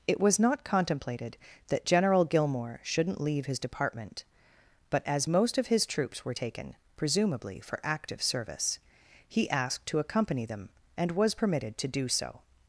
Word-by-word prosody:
It - - +2
was 205 +1 +6
not 250 +6 +4
contemplated 140 - -1 0.3
that - - -2
General 180 0 +6
Gillmore 140 -8 0
shouldn't 165 +1 0
leave 145 -2 -1
his 135 -2 -3
department; 115 -5 -5 0.7
but - - +1
as 145 +1 +1
most 200 +10 +3
of 255 - +2
his 225 -2 +4
troops 150 - -4
were - - -4
taken, 115 - -7 0.2
presumably 150 - 0
for - - -7
active 155 0 -4
service, - - 0 0.5
he 110 0 0
asked 130 -3 -1
to 155 - 0
accompany 160 - 0
them 105 -4 -10 0.3
and 175 +1 0
was 210 +4 +3
permitted 145 - -1
to 140 - -2
do 130 -1 -3
so. - - 0
150 Hz, 160 wpm, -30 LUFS, 125-190 Hz, 0.7 s, was